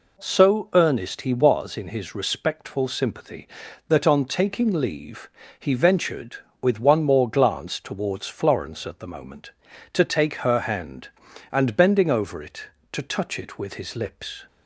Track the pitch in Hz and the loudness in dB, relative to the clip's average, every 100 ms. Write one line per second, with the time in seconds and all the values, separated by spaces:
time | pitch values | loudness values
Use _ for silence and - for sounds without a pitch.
0 | _ _ - - 190 214 - 180 165 123 | _ _ -4 6 6 6 2 4 4 2
1 | 92 - 131 123 147 80 98 - 92 110 | -2 -6 -2 4 4 4 -2 -10 -8 -8
2 | 90 104 - - 160 151 - - 131 - | -8 -8 -6 -2 -4 -4 -8 -4 -4 -2
3 | 123 - - - - - - - _ 156 | -4 -4 -16 -16 -16 -20 -18 -20 _ 4
4 | 165 143 131 - 196 - 233 175 120 73 | 6 4 2 -2 -2 0 0 0 -2 -6
5 | 78 104 - _ - _ - 127 170 190 | -12 -16 -18 _ -20 _ -2 2 4 4
6 | - 71 117 - _ _ 127 110 123 156 | -2 -8 -12 -16 _ _ 0 2 4 4
7 | 151 135 123 139 123 78 82 - - 98 | 4 4 4 4 2 2 -10 -12 -10 -6
8 | 104 98 - - 156 117 73 - - - | -4 -4 -10 -2 0 2 -2 -10 -12 -10
9 | 92 78 65 71 - _ _ - - - | -12 -12 -14 -16 -20 _ _ -20 -6 0
10 | 165 - 156 - 127 120 104 101 73 65 | 0 2 0 0 0 0 0 -4 -6 -14
11 | - _ - - - 139 135 107 185 202 | -18 _ -20 -20 -4 0 0 4 4 4
12 | 170 117 98 82 76 - - _ _ - | 2 0 -2 -8 -12 -16 -18 _ _ -10
13 | 131 - 175 - - - 101 - 92 117 | -6 -6 -6 -8 -10 -10 -10 -8 -10 -6
14 | 110 _ - - - _ | -8 _ -16 -16 -20 _